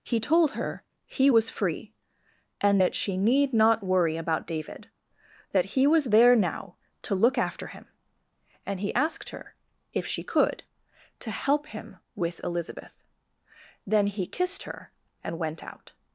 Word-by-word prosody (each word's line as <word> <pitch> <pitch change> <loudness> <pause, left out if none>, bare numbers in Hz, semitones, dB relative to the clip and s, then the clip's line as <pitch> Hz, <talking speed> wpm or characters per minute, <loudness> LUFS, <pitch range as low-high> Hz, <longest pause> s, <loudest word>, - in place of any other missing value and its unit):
He 235 - -1
told 315 +6 +3
her - - -5 0.2
he 270 +1 +2
was 225 -4 +5
free, - - -3 0.7
and 200 -1 +4
that 185 - +2
she 190 -2 -1
need 260 +6 +2
not 225 -1 +4
worry 175 -4 +1
about 165 -1 -2
David, 160 -2 -6 0.6
that 190 -2 +2
he 265 +7 +2
was 310 -2 +4
there 240 +2 +6
now 185 -2 -2 0.3
to 200 - 0
look 240 +6 +3
after - - -2
him; - - -13 0.8
and 195 -2 -4
he 205 - -3
asked 305 +6 +1
her, - - -11 0.4
if - - -2
she - - -2
could, - - +1 0.6
to 220 - -3
help 290 +6 0
him 215 -6 -10 0.2
with 170 -3 -3
Elizabeth. 170 -1 -4 0.9
Then 205 0 +2
he 200 -3 -3
kissed 365 - 0
her - - -10 0.3
and 165 +1 -5
went 160 0 -4
out. - - -13
210 Hz, 155 wpm, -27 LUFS, 185-260 Hz, 0.9 s, there